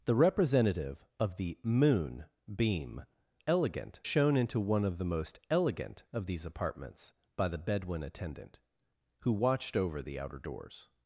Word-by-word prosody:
The 120 - +4
representative 125 - +4
of 100 -5 -1
the' 90 -4 -5
Moon 115 - +3 0.3
beam' 100 - -1 0.4
elegant - - 0
shown 145 -1 +4
into 120 -2 +1
one 105 0 +2
of 95 -3 -2
the 95 - -2
most 80 -2 -3
elegant 150 - 0
of 115 -6 -4
these 85 -3 -5
apartments 85 +1 -7 0.2
by 100 - +1
the 85 -1 -4
Bedouin 90 -1 -3
attendant, 70 - -10 0.6
who 120 - +2
watched 130 +4 +1
over 85 -6 0
the 70 +1 -8
outer 70 0 -8
doors. 65 - -11
100 Hz, 145 wpm, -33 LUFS, 85-120 Hz, 0.6 s, The